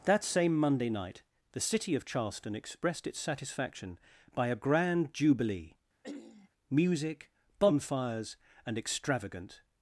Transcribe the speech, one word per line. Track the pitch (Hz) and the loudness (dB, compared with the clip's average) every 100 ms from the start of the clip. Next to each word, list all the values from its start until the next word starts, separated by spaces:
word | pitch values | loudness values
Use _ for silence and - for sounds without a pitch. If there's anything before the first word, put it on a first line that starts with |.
That | - 208 | 4 2
same | - 180 175 156 | 2 2 4 4
Monday | 147 135 120 | 4 4 2
night | 107 92 - _ _ _ | -2 -6 -12 _ _ _
the | 123 | -6
city | - 220 - | -2 -2 0
of | 135 | -2
Charleston | - 135 107 - 113 | -2 -4 -4 -6 -8
expressed | 107 - - 170 165 | -8 -10 -4 -4 -2
its | 151 - | -8 -6
satisfaction | - 139 139 - 135 - 95 87 _ - _ | -6 -6 -6 -6 -6 -6 -12 -12 _ -20 _
by | - 123 | -2 -2
a | |
grand | 117 135 156 180 175 147 | 0 2 2 2 0 -2
jubilee. | - 151 139 117 95 82 _ _ _ - 285 - - 196 _ _ | 2 4 4 2 -2 -10 _ _ _ -14 -14 -16 -20 -20 _ _
Music, | 139 180 165 156 160 - _ _ _ | 2 4 2 -2 -8 -18 _ _ _
bonfires, | 202 147 - 135 123 113 107 - _ - - | 4 4 0 -2 -2 -4 -6 -12 _ -12 -6
and | 113 | -6
extravagant | - - - 127 101 92 101 - _ _ | -4 -4 0 -2 -2 -10 -12 -18 _ _